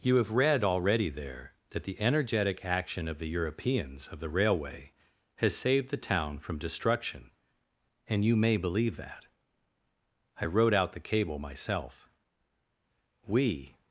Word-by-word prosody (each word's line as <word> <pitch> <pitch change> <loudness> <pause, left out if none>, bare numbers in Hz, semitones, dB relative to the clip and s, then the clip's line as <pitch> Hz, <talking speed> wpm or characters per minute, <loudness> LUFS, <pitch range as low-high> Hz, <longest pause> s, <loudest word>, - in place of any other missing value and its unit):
You 125 0 +5
have 115 -4 +3
read 130 +1 +4
already 95 +1 +2
there 65 -3 -11 0.2
that - - -5
the 95 +2 -8
energetic 110 -7 +1
action 90 -1 -2
of 80 -2 -6
the 80 - -5
Europeans 80 - -2
of - - -13
the 80 - -6
railway 85 -5 0 0.4
has - - +2
saved 130 +1 +2
the - - -5
town 75 -1 0
from 80 - -7
destruction, 75 - -2 0.8
and 105 -1 +1
you 115 +1 +5
may 110 0 +4
believe 105 +5 0
that. - - -13 1.1
I - - -2
wrote 110 +6 +4
out 95 -4 +3
the - - -10
cable 105 -9 -1
myself. 70 -1 -6 1.2
We 100 - 0
95 Hz, 140 wpm, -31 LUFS, 80-115 Hz, 1.2 s, You